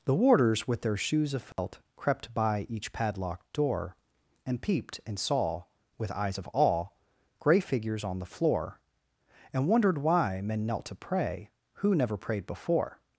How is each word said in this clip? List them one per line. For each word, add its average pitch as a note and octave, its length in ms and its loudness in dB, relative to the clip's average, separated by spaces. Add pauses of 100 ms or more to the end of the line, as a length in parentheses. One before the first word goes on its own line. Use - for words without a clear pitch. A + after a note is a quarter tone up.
The C3+ 100 2
Warders D#3+ 520 4
with A#2+ 140 0
their G#2+ 160 0
shoes D3+ 380 0
of B2+ 80 -6
felt - 340 -6 (180)
Crept - 380 -2
by G#2+ 340 0
each A2 240 -8
padlocked F#2+ 600 -4
door, G2 420 -2 (500)
And B2+ 160 -4
peeped - 440 -2
and G2+ 140 -6
saw, F2 460 -2 (340)
with G#2 120 -4
eyes G2 280 -2
of F2+ 140 -12
awe, G2 340 2 (520)
Grey E3 200 6
figures A2 440 -2
on F#2+ 160 -4
the F2+ 60 -4
floor, G2+ 540 -2 (760)
And C3+ 140 0
wondered G3+ 320 4
why C#3 420 2
men G#2+ 240 0
knelt A2 220 -2
to - 80 -10
pray G#2+ 560 -4 (240)
Who G3+ 200 2
never A#2 220 2
prayed G2+ 300 -4
before. - 540 -2 (180)